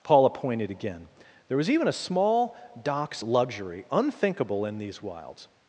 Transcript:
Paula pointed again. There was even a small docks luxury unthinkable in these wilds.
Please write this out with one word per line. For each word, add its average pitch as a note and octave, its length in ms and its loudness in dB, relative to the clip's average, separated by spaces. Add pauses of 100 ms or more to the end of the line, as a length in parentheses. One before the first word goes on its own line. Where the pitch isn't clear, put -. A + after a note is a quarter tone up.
Paula C3+ 260 8
pointed A2+ 420 -2
again. F2+ 360 -8 (400)
There C3 100 0
was D#3 120 0
even D4+ 180 2
a D#3+ 60 2
small A3 640 0 (240)
docks D3 420 -4
luxury G#2+ 720 0
unthinkable D#3+ 760 0
in G#2 120 -6
these G2+ 240 -10
wilds. E2 480 -14 (180)